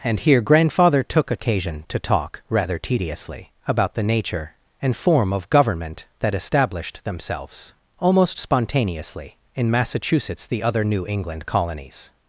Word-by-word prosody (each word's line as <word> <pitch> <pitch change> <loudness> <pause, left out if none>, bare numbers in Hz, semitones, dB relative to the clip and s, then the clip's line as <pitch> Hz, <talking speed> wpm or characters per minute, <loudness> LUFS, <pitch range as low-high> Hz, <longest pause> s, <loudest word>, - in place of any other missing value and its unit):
And 115 -4 0
here 140 -6 +5
Grandfather 155 - +5
took 155 +4 +1
occasion 90 - -2
to - - -3
talk, - - -1
rather 90 -1 0
tediously, 90 -6 -4 0.2
about - - +1
the 110 - -2
nature 100 -8 -2 0.3
and 130 -3 0
form 130 - +3
of 95 -4 -4
government 85 - +2
that - - 0
established - - -1
themselves, - - -4 0.2
almost 185 0 +4
spontaneously, 115 - -1 0.2
in 120 -3 0
Massachusetts 125 +6 0
the 115 -3 -3
other 115 -2 +1
New 100 -4 -1
England 85 -6 -6
colonies. 75 -6 -3
110 Hz, 135 wpm, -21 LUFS, 90-140 Hz, 0.3 s, here